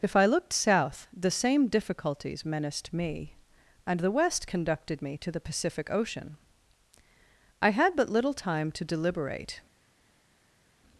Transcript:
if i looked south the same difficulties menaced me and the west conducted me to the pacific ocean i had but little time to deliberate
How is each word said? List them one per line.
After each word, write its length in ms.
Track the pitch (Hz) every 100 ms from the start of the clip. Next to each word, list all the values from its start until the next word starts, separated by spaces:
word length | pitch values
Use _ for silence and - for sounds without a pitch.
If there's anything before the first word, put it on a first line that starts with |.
if 140 | 196
i 100 | 202
looked 260 | 196 320 -
south 580 | - - 185 139 - -
the 160 | 185 180
same 380 | 175 247 285 254
difficulties 760 | 214 - 185 156 143 - -
menaced 480 | 160 151 147 - -
me 440 | 170 170 - 151 - _ _ _ _
and 140 | - 175
the 100 | 185
west 380 | 240 349 - -
conducted 560 | 180 165 156 - 156
me 160 | 143 147
to 120 | -
the 120 | 160
pacific 480 | - - 170 - 147
ocean 480 | 196 226 - - 151 _ _ _ _ _ _ _ _ _ _ _ _
i 100 | 208
had 260 | 208 359 339
but 120 | 240
little 260 | 214 269
time 380 | 269 190 156 156
to 120 | - 160
deliberate 760 | 165 170 175 135 - - - _ _ _ _ _ _ _ _ _ _ _ _ _